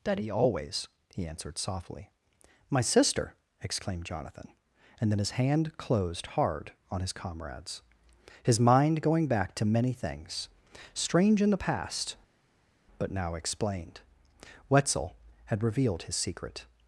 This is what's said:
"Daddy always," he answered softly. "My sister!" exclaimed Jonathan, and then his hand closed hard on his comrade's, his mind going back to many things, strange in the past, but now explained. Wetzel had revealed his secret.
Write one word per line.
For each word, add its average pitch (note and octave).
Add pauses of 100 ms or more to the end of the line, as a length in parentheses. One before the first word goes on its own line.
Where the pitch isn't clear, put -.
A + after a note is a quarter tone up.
"Daddy D3
always," G2 (260)
he F2
answered D#2
softly. F#2+ (600)
"My C3+
sister!" - (260)
exclaimed -
Jonathan, - (500)
and G#2+
then G#2
his G2+
hand D3+
closed F2+
hard F#2+ (180)
on F#2+
his F#2+
comrade's, E2 (640)
his A2+
mind C#3
going D#3+
back G#2
to -
many A#2
things, D#2 (440)
strange G3
in G#3
the G3
past, - (800)
but -
now F2+
explained. F2+ (680)
Wetzel G2 (300)
had G#2+
revealed A2+
his -
secret. - (220)